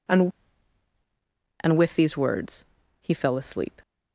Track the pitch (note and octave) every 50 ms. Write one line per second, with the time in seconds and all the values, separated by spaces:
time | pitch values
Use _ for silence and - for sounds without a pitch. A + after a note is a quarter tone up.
0 | _ - F#3 F#3 F3+ F3+ - _ _ _ _ _ _ _ _ _ _ _ _ _
1 | _ _ _ _ _ _ _ _ _ _ _ _ - E3 D#3+ D#3+ E3+ E3 - -
2 | D#3+ D3+ - D3 C3+ B2 A2 G2 - - - - _ _ _ _ _ _ _ _
3 | _ - E3 - - C3+ B2 C3 C3+ - - G2+ D#2+ - _ - _ _ _ _
4 | _ _